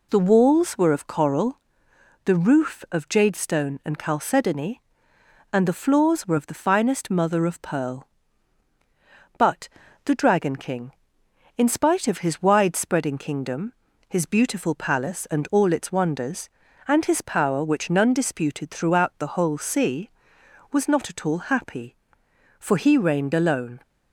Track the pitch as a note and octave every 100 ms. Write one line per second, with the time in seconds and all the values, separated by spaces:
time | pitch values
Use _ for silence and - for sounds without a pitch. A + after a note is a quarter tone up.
0 | _ G#3 F#3 A3 B3+ D#4 F4 - F3 C#3+
1 | - - D3 C#3 A3+ - _ _ _ _
2 | _ _ - F3+ F#3 D4+ D#4 - - E3+
3 | - G#3+ G#3 F3 - D#3+ C#3+ C#3 - D3+
4 | - D3 - C#4 G#3+ C#3+ D#3+ B3 _ _
5 | _ _ _ _ _ G3 F3+ F3 - C#4+
6 | D#4 E4 - D#3 - D#3+ F#3+ G3+ A#3 C4+
7 | - F#3 E3 E3+ E3+ - - C#3+ B2+ C3
8 | - _ _ _ _ _ _ _ _ _
9 | _ - _ _ G#3+ - - _ - _
10 | - C#4 C4+ F3+ D3 C3+ - B2 B2 _
11 | _ _ _ _ _ - A#3+ - D4 F#4
12 | - F3+ F3 D#3 F#3+ G3+ G3 - - E3+
13 | D3+ C#3 - C#3+ C3 B2+ A3 _ _ _
14 | _ F#3 D#3+ G#3+ B3 F#3+ E3+ D3+ - C3+
15 | C3+ F3 - D3+ C#3+ G3+ G3 E3 - F#3
16 | F3+ C3+ B2 F3+ - _ _ _ - D4+
17 | E4 E4 - F3+ C#3+ C3+ D#3 D3+ - F3
18 | A3+ B3+ B3 - D3+ - D3+ - E3 F3
19 | F3+ _ D3 - E3+ D3 - C#4+ A3 C3
20 | G#3+ _ _ _ _ - _ C#4+ C#4 C#4+
21 | - - D#3 E3 - C4 - B2+ A#2+ _
22 | _ _ _ _ _ _ - G3 D4 D4
23 | E3+ C#3+ C#3 E3 E3+ C3+ A#2+ B2 _ _
24 | _